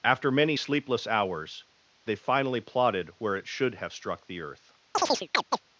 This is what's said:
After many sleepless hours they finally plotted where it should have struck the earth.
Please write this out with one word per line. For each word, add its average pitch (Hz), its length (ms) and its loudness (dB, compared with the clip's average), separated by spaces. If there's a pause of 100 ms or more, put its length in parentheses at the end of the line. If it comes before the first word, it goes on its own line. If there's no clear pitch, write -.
After 131 280 4
many 147 260 4
sleepless 135 520 -2
hours 95 580 -2 (400)
they 110 100 0
finally 127 460 0
plotted 107 580 2
where 104 180 0
it 98 120 -8
should 127 280 0
have 87 160 -8
struck - 360 -8
the 87 140 -10
earth. - 320 -14 (1080)